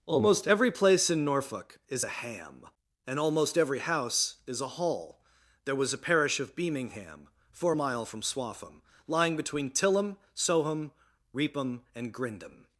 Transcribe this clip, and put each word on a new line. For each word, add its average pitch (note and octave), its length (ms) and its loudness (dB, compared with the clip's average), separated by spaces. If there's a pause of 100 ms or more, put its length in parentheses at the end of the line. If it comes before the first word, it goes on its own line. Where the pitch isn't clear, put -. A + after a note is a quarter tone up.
Almost G3 400 4
every G#3+ 240 4
place F#3+ 380 4
in D#3+ 140 2
Norfolk C3+ 540 -2 (100)
is B2 160 -4
a A2+ 80 -2
"ham," E2+ 600 -12 (400)
and C3 120 -4
almost D#3 380 2
every C#3 220 2
house C#3+ 560 -2 (100)
is B2 160 -6
a C3+ 60 -4
hall. C3 540 -4 (440)
There C#3 100 0
was C3+ 160 0
a C3+ 60 -4
parish D3+ 420 2
of C3+ 160 -8
Beamingham, G#2+ 720 -6 (240)
four E3 240 0
mile C3 300 0
from A2 180 -10
Swaffham, - 600 -8 (260)
lying E3 300 2
between D3 320 -4
Tillham, G3 480 2 (180)
Soham, D#3 560 0 (420)
Reepham, C3+ 460 -2 (140)
and A#2 200 -8
Grindham. F2+ 520 -10 (140)